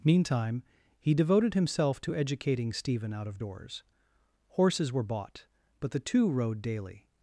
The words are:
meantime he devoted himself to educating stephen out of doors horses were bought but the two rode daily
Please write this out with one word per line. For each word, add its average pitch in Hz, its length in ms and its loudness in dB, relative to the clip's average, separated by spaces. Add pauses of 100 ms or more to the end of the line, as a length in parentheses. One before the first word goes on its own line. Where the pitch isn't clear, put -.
meantime 123 600 2 (360)
he 151 140 2
devoted 190 400 4
himself 160 480 0
to - 140 -4
educating 135 580 -2
stephen 110 400 -4
out 104 140 -6
of 98 120 -10
doors 98 460 -12 (680)
horses 180 420 2
were 127 120 -2
bought 104 420 -8 (360)
but 135 100 -4
the 143 80 -2
two 233 300 2
rode 117 320 0
daily 101 460 -8 (160)